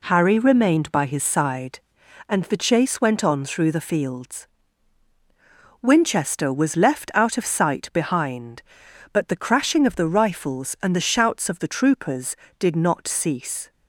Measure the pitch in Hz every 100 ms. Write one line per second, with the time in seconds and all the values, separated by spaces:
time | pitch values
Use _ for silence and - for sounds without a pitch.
0 | - 180 175 220 262 254 214 160 147 147
1 | 139 139 - 175 143 131 131 - _ _
2 | _ - - 202 - 202 - 233 262 -
3 | 220 220 - 143 135 - 160 160 - 165
4 | 135 127 123 - - _ _ _ _ _
5 | _ _ _ _ _ _ _ _ 240 311
6 | 330 190 139 - 143 135 156 165 220 302
7 | - - 226 - - - 160 135 - 170
8 | 156 175 143 123 117 117 _ - - -
9 | - 208 - 175 - 247 - 330 262 -
10 | 160 196 220 170 147 131 131 - 190 180
11 | - - 226 - - 175 - - 262 269
12 | - 131 127 - - _ 180 160 175 -
13 | - - 175 131 - - - _